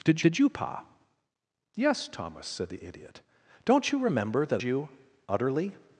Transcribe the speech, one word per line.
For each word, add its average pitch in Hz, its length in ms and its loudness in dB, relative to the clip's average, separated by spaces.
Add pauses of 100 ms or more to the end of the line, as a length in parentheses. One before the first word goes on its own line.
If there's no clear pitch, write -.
"Did 160 200 4
did 165 200 4
you, 277 100 6
pa?" - 360 -6 (880)
"Yes, 262 340 0
Thomas," 82 380 -12
said 90 220 -6
the 92 160 -12
Idiot. - 360 -18 (440)
"Don't 269 280 4
you 277 60 0
remember 135 480 0
that 110 160 0
you 131 280 -2 (380)
utterly?" 131 480 0 (240)